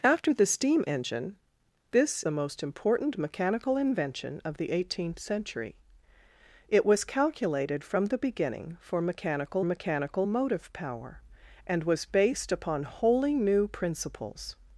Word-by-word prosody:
After 310 0 +6
the 205 -7 +5
steam 280 - +4
engine, 125 - -3 0.6
this 255 +6 +4
the 160 - -1
most 145 0 -4
important 230 - 0
mechanical 190 - 0
invention 260 - -2
of 155 -1 -6
the 165 - -3
eighteenth 175 0 -2
century. 210 0 -5 0.9
It 425 - +6
was 210 -1 +5
calculated 160 - 0
from 200 0 +1
the 255 +5 0
beginning 225 - -3
for 175 - -3
mechanical 170 0 -2
mechanical 175 -1 -1
motive 230 -3 -1
power, 115 - -10 0.4
and 175 -3 0
was 165 -2 +1
based 200 +1 +2
upon 155 -5 -2
wholly 250 - +3
new 205 -4 +4
principles. 175 -6 -6
185 Hz, 130 wpm, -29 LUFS, 155-235 Hz, 0.9 s, After